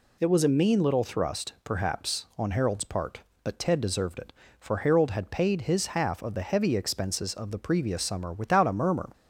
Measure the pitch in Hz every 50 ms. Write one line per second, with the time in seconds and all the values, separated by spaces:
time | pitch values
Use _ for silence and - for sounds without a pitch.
0 | _ _ _ _ 165 170 180 165 151 147 135 143 170 214 233 208 160 143 139 127
1 | 117 - - 107 87 73 - - - - - _ _ - 104 90 95 87 - -
2 | - - - - - _ _ - 110 101 92 120 131 117 101 104 - - - 101
3 | 78 65 - - - _ _ _ _ 110 - _ - - 175 151 117 98 92 101
4 | 95 87 - - - - _ _ - - _ _ - - 110 98 - 147 156 165
5 | 160 131 95 104 95 - - - 175 196 202 170 127 - 170 196 - - - 170
6 | 156 98 85 - - 117 101 185 90 - - 208 214 185 123 98 - - - -
7 | 98 95 - - 98 95 - - 110 101 110 101 - - 165 180 139 107 90 82
8 | - - 104 90 90 87 85 98 110 - 175 196 180 120 95 101 139 185 180 -
9 | - - - _ _